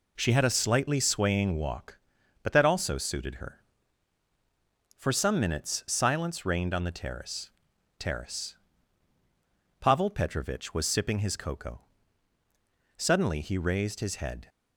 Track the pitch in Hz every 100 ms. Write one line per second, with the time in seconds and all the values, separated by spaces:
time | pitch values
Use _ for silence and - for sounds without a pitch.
0 | _ - - 120 131 - - 120 139 143
1 | - - 101 101 101 78 76 60 - -
2 | _ _ _ _ - 147 147 180 - 67
3 | - 71 65 64 - - _ _ _ _
4 | _ _ _ _ _ _ _ _ _ _
5 | - - 202 208 92 76 - - - -
6 | 120 151 170 165 95 87 90 87 87 85
7 | 65 62 - - - _ _ _ _ _
8 | 92 62 64 - - - _ _ _ _
9 | _ _ _ _ _ _ _ _ 131 139
10 | 196 - 82 - 71 64 - 82 - -
11 | - 107 104 - 78 69 - 58 _ _
12 | _ _ _ _ _ _ _ _ _ -
13 | - 190 147 76 73 95 82 92 104 -
14 | 101 - 67 62 - _ _